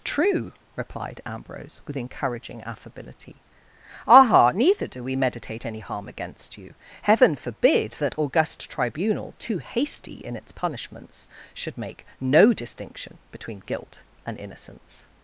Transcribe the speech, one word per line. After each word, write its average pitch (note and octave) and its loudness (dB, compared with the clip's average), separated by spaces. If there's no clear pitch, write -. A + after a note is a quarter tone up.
True, C#4+ 0
replied - -8
Ambrose - -10
with C#3+ -8
encouraging A#2+ -6
affability; - -14
aha A3 10
neither A3+ 2
do B2 -10
we C3 -4
meditate A#2+ -2
any A2 -6
harm G#2 -8
against - -8
you. F#2+ -16
Heaven G#3+ 6
forbid, C3 2
that - -2
august D#3 0
tribunal, C#3+ -2
too G3 -2
hasty - 0
in A#2+ -8
its - -10
punishments, - -8
should - -4
make A2 -10
no D#3+ 6
distinction - -8
between G2+ -12
guilt - -8
and A2+ -8
innocence. - -12